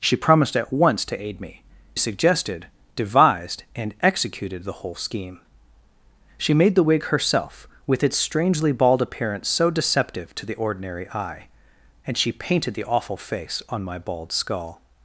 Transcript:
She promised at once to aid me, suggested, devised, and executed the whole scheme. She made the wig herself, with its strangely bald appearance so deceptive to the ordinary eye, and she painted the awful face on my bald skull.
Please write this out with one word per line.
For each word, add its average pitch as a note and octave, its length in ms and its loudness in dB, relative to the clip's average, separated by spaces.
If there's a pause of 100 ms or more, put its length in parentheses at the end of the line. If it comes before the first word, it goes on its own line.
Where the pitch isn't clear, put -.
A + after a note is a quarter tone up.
She - 140 2
promised D#3 420 4
at A2+ 160 -4
once C#3 320 4
to G2 160 -8
aid G#2 180 -8
me, F2 220 -14 (340)
suggested, G#2+ 720 0 (260)
devised, A2+ 720 4 (100)
and A2 260 -6
executed G2 640 -2
the G2 160 -8
whole F2 140 -8
scheme. F#2 460 -8 (960)
She - 160 2
made F3+ 220 6
the F3+ 80 6
wig D#3 220 4
herself, - 600 -2 (200)
with C3+ 180 2
its C3+ 120 0
strangely D#3 560 0
bald B2+ 300 4
appearance G#2 460 -4
so E3+ 240 0
deceptive C3 640 -2
to - 100 -10
the G#2+ 80 -6
ordinary F#2+ 560 -6
eye, F2+ 380 -8 (580)
and A#2+ 100 -4
she - 160 -2
painted - 420 -2
the G#2+ 100 -6
awful A#2 320 -2
face - 520 -8
on G#2+ 160 -6
my F2 140 -8
bald F2 340 -8
skull. F2 500 -6 (220)